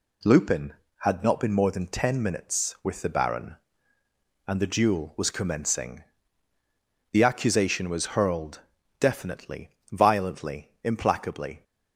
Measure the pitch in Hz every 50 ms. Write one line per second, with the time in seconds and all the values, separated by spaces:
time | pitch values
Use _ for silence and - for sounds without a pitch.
0 | _ _ _ _ - 101 120 180 190 - 95 78 73 73 - _ _ _ _ _
1 | - 104 95 90 - 117 120 - - 110 101 98 98 98 92 95 90 87 - -
2 | - 123 131 131 113 98 82 - - _ - - - - - _ - 95 90 -
3 | - 87 76 73 64 60 58 60 - - - _ _ _ _ _ _ _ _ _
4 | _ _ _ _ _ _ _ _ _ - 98 95 98 92 - 110 113 113 98 82
5 | 76 76 - - 95 - - - 98 87 80 73 71 - - - 64 60 64 -
6 | - _ _ _ _ _ _ _ _ _ _ _ _ _ _ _ _ _ _ _
7 | _ _ - 104 113 123 127 - - 120 98 110 98 92 - - 92 87 85 82
8 | - - - 113 104 92 87 82 78 76 76 - _ _ _ _ _ _ _ _
9 | - 135 - - - 90 73 - - - 71 73 80 - _ _ _ _ - 92
10 | 107 107 107 101 95 92 76 - - 76 69 82 - _ _ _ - 113 113 110
11 | - 107 90 - - 92 80 - 71 69 69 - _ _ _ _ _ _ _